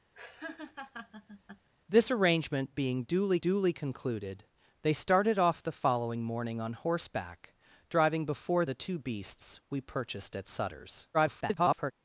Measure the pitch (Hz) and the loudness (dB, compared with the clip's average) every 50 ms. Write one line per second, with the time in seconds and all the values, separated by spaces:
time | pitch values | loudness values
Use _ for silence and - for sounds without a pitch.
0 | _ _ _ - - - - - 311 320 - - 311 - _ 277 269 - _ 233 | _ _ _ -20 -20 -20 -18 -16 -16 -16 -12 -14 -16 -14 _ -16 -16 -14 _ -18
1 | 226 _ - 220 _ _ 208 - _ - 196 _ _ _ _ _ _ - 180 226 | -18 _ -20 -20 _ _ -20 -20 _ -20 -20 _ _ _ _ _ _ 6 6 6
2 | 226 - 262 214 190 175 165 165 147 - 151 135 135 - _ - 139 127 127 127 | 6 6 2 4 6 6 6 4 2 0 -2 -2 -2 -2 _ -2 0 0 0 -2
3 | 120 - 170 185 202 196 185 170 - 175 190 202 190 180 165 - 151 139 123 - | -2 0 0 0 2 2 0 2 2 2 2 2 2 0 0 0 -6 -6 -6 -4
4 | - 131 117 104 101 95 98 95 - _ _ _ _ _ _ _ - 156 156 - | -4 -4 -4 -2 -4 -8 -10 -10 -14 _ _ _ _ _ _ _ 0 0 0 0
5 | - - 185 185 208 226 220 196 180 170 160 - _ 165 - - - 139 123 120 | 2 2 4 4 4 2 2 4 2 2 2 0 _ -8 -8 0 0 2 2 2
6 | 120 117 117 117 117 117 117 117 120 117 113 117 113 113 117 117 - 170 170 170 | 0 -2 -4 -4 -4 -4 -4 -4 -4 -4 -4 -4 -6 -6 -8 -6 -2 -2 -2 -2
7 | - - - 113 90 87 85 _ - - _ _ _ _ - _ _ _ - 165 | -4 -6 -8 -8 -8 -8 -14 _ -20 -20 _ _ _ _ -20 _ _ _ 2 4
8 | 156 156 156 160 156 143 143 - - - 175 175 170 143 127 - - - 185 160 | 4 4 2 2 2 2 2 0 -2 0 2 2 2 0 -2 -6 -6 -6 -6 -4
9 | - 131 113 101 95 - - - - - - - _ _ 143 139 - - - 135 | -4 -4 -6 -6 -6 -10 -14 -18 -18 -18 -18 -20 _ _ -8 -8 -8 -6 -6 -6
10 | 120 - - 101 - - - 98 95 - - - 110 92 78 65 - - - - | -6 -4 -8 -10 -10 -8 -8 -10 -10 -8 -6 -4 -4 -4 -6 -10 -16 -16 -16 -18
11 | - _ - 160 156 147 - - - - 202 - 175 170 156 - - 135 _ _ | -18 _ 2 2 2 2 0 -6 -4 -4 0 2 2 2 2 0 -2 -6 _ _